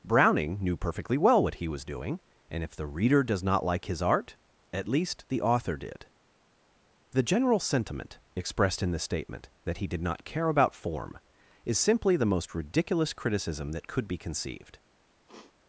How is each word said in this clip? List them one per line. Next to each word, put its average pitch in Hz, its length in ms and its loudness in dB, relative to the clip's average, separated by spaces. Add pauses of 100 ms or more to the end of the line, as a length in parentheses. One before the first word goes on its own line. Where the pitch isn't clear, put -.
Browning 113 560 4
knew 90 160 2
perfectly 85 420 -2
well 196 260 6
what 82 120 0
he 85 120 -6
was 71 180 -6
doing; 76 360 -6 (280)
and 82 140 -4
if 80 120 -10
the 78 120 -6
reader 117 360 2
does 104 200 -2
not 95 200 2
like 87 220 0
his 82 160 -4
art, 120 340 0 (380)
at 95 140 -6
least 151 420 -2
the 131 120 -2
author 113 360 0
did. - 300 -12 (1040)
The 131 120 2
general 226 360 4
sentiment - 600 -2 (160)
expressed - 460 0
in 90 100 2
the 82 80 -2
statement - 500 -6 (160)
that 85 120 -2
he 98 100 -4
did 82 140 -4
not 85 240 -4
care 165 240 -2
about 147 240 4
form 62 460 -6 (460)
is 117 120 0
simply 202 380 4
the 127 100 2
most 92 280 2
ridiculous 156 580 0
criticism 78 600 -2
that - 160 -8
could 113 200 -4
be 92 100 -4
conceived. - 600 -8 (880)